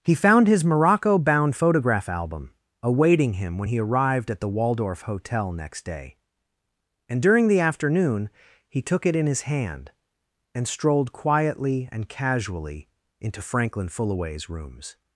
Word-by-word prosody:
He 165 0 +3
found 215 +7 +6
his 210 -5 +5
morocco 180 +6 +4
bound 150 -3 +2
photograph 125 -10 +1
album 80 -6 -8 0.3
awaiting 140 +2 +3
him 90 -2 -7
when 100 +1 -5
he 115 +2 -2
arrived 125 +1 0
at 105 - -7
the 105 - -4
Waldorf 110 -3 -2
Hotel 105 -1 -5
next 80 -3 -11
day, 65 -2 -11 0.9
and 125 +1 -3
during 225 +3 +6
the 195 -3 +4
afternoon 150 - 0 0.4
he 135 -4 -5
took 180 +6 -2
it 170 -2 +2
in 160 - +1
his 140 -4 -1
hand 105 - -6 0.6
and 120 -2 -4
strolled 145 -5 0
quietly 140 -4 -1
and 110 -3 -9
casually 90 - -5 0.3
into 110 -2 -8
Franklin 110 -4 -3
Fullaway's 90 -6 -6
rooms. 75 -7 -13
120 Hz, 145 wpm, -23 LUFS, 100-155 Hz, 0.9 s, found